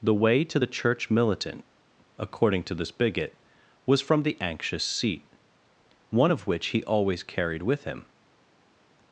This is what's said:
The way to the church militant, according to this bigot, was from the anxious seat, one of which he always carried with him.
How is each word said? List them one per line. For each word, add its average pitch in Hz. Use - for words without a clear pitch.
The 110
way 113
to 156
the 131
church -
militant, 110
according 101
to 90
this 82
bigot, 101
was 135
from 151
the 143
anxious 85
seat, -
one 139
of 147
which 87
he -
always 98
carried 82
with 127
him. 65